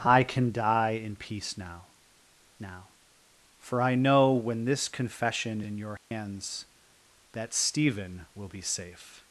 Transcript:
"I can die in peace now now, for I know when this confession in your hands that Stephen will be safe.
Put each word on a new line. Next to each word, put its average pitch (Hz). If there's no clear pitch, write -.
"I 123
can 123
die 110
in 107
peace -
now 90
now, 92
for 123
I 127
know 135
when 117
this 135
confession 113
in 104
your 104
hands 101
that 117
Stephen 98
will 101
be 95
safe. -